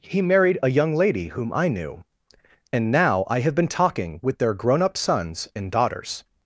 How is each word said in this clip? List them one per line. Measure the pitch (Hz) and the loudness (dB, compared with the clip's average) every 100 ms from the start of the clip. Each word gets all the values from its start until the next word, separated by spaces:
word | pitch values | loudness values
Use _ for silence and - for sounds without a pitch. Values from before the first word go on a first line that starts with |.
He | - 185 | -4 -2
married | 180 190 185 180 | 2 4 4 2
a | 131 | 2
young | 131 160 | 2 2
lady | 156 202 107 82 | 2 2 0 -6
whom | - 117 | -6 -4
I | 127 175 | -2 -2
knew. | 98 78 - - _ _ _ _ _ _ | -2 -6 -10 -20 _ _ _ _ _ _
And | 123 110 | -2 2
now | 139 175 95 - | 2 2 2 0
I | 123 | 0
have | 143 | 0
been | 147 170 | 0 -2
talking | - 175 - 87 78 | 0 0 0 -6 -4
with | 127 - | -6 0
their | 117 | -2
grown | 101 117 147 | 0 0 2
up | 185 - | 0 -2
sons | - 135 85 82 - | -2 -2 -2 -10 -12
and | 104 95 | -10 -4
daughters. | 110 120 - - - _ _ | 0 0 -2 -10 -14 _ _